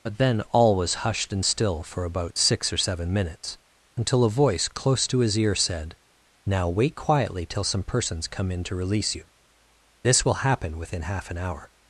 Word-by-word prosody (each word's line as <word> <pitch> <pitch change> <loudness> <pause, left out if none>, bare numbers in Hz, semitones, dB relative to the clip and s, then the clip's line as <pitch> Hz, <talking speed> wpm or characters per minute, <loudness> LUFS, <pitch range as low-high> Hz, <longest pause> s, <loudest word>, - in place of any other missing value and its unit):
But 110 -2 -8
then 125 -4 +2
all 115 -3 +6
was 90 -2 -1
hushed - - -1
and 95 -2 -2
still 95 -6 +1
for 90 0 -7
about 85 0 -6
six - - +4
or - - -5
seven 85 -1 0
minutes, 95 -5 -4 0.4
until 125 +2 +2
a 115 - +5
voice 140 +5 +2
close 130 -7 +1
to 130 - 0
his 110 -3 +2
ear 105 -3 +2
said, 85 -3 0 0.5
"Now, 95 -3 0
wait 110 - +1
quietly 110 - 0
till 100 - -5
some 95 - 0
persons 90 -6 -3
come 95 -2 -5
in 90 0 -5
to 95 0 -6
release 95 +2 -1
you. - - -12 0.8
This 125 +2 +5
will - - +1
happen 95 -12 -1
within 85 0 -8
half 90 +2 -7
an 90 - -8
hour." 90 -3 -8
100 Hz, 195 wpm, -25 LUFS, 90-115 Hz, 0.8 s, all